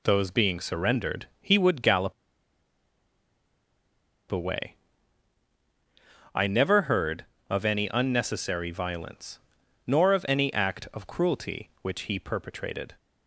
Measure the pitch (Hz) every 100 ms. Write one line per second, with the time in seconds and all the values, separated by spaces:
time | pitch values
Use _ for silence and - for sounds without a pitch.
0 | - 101 95 113 101 85 - 85 92 127
1 | 90 - - _ - 202 180 151 113 95
2 | 95 _ _ _ _ _ _ _ _ _
3 | _ _ _ _ _ _ _ _ _ _
4 | _ _ _ 95 87 - - _ _ _
5 | _ _ _ _ _ _ _ _ _ _
6 | _ - - - 101 104 147 202 147 107
7 | 80 80 - _ _ 101 107 104 104 120
8 | 131 123 - 101 - 87 87 85 90 87
9 | 85 - - - _ _ _ _ - 143
10 | 185 196 151 139 139 - 95 - - -
11 | - - 175 131 - 82 - _ 95 -
12 | - 95 - 104 - - - 73 - -
13 | _ _